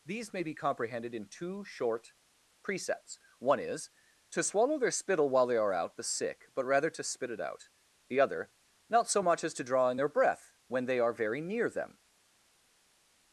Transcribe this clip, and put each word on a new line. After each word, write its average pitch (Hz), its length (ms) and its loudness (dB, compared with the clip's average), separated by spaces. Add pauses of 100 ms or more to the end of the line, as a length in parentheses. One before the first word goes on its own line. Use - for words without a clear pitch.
These 214 280 -8
may 185 100 -4
be 156 120 -6
comprehended 120 580 -2
in 104 140 -8
two 190 360 -10
short 120 500 -4 (500)
Precepts. - 560 -6 (200)
One 123 200 2
is, 95 300 -6 (420)
to 170 120 -2
swallow 247 340 2
their 226 140 2
Spittle 156 380 2
while 127 160 6
they 123 120 2
are 104 160 2
out 87 240 -2
the 117 60 -12
Sick, - 500 -4
but 135 120 -2
rather 139 240 2
to - 140 -8
spit - 280 -6
it 107 80 -6
out: 65 300 -8 (380)
The 127 120 0
other, 101 320 2 (380)
not 226 200 4
so 208 120 2
much 170 240 2
as 160 100 -4
to 151 100 -6
draw 127 260 4
in 127 80 -2
their 139 120 0
Breath, 147 480 0 (120)
when 127 180 -2
they 127 140 2
are 117 140 4
very 113 280 -2
near 190 280 -2
them. - 300 -8 (1300)